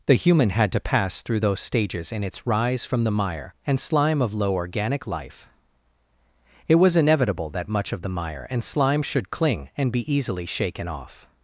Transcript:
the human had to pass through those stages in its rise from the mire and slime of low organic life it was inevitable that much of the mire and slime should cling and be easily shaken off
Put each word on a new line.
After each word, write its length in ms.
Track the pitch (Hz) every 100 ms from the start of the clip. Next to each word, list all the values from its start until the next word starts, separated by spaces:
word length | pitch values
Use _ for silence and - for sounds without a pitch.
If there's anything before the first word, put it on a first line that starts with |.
| -
the 80 |
human 340 | - 175 170 113
had 220 | 101 104
to 80 | -
pass 420 | - 123 95 -
through 200 | - 113
those 200 | 104 95
stages 520 | - 120 104 87 80
in 120 | 110
its 220 | 98 - -
rise 380 | 110 120 127
from 200 | - 120
the 60 | 113
mire 440 | 104 95 82 - _ -
and 120 | 135
slime 440 | - 151 151 151
of 120 | 117
low 200 | 104 101
organic 520 | 95 90 104 107 139 -
life 420 | 82 67 - - _ _ _ _ _ _ _ _ _ _ _ -
it 80 | 165
was 200 | 185 170
inevitable 540 | 151 156 107 85 80
that 180 | 90 87
much 240 | 107 -
of 100 | 92
the 60 | 92
mire 380 | 90 82 71 -
and 140 | 127
slime 380 | - 156 135 147
should 280 | 143 139 110
cling 400 | - 160 90 69 -
and 160 | 131
be 180 | 120 117
easily 340 | 143 127 90 87
shaken 420 | - 98 - 87
off 380 | 76 64 - - _